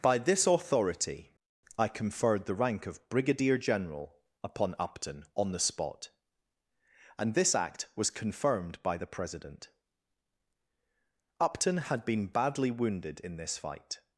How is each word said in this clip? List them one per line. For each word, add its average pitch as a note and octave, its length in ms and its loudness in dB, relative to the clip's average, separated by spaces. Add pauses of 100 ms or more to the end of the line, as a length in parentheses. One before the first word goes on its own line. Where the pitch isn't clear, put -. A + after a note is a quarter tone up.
By B2+ 160 4
this E3 300 4
authority G#2 800 2 (480)
I A2 100 4
conferred G#2+ 600 0
the G2 80 0
rank A2+ 320 0
of - 220 -12
brigadier C3 500 2
general F2 580 -2 (260)
upon F#2+ 360 -2
Upton D2+ 460 -6 (100)
on G2+ 160 0
the F2+ 80 -4
spot, - 500 -4 (1080)
and G#2+ 160 -2
this F3+ 180 4
act - 420 -2
was G#2+ 140 0
confirmed G2+ 720 -2
by F2 160 0
the F2 100 -6
President. E2 640 -10 (1700)
Upton F3 360 2
had C3+ 280 -2
been G#2+ 220 0
badly C3 440 0
wounded G2 520 -2
in F2 140 -8
this D#2+ 200 -8
fight. - 460 -10 (180)